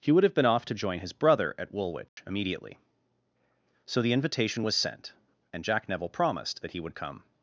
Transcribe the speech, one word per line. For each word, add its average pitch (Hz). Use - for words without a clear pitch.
He 147
would 180
have 196
been 135
off 117
to -
join 98
his 90
brother 131
at 90
Woolwich 87
immediately. 92
So -
the 117
invitation 120
was 110
sent, -
and 87
Jack 110
Neville 85
promised 127
that -
he 87
would 82
come. 71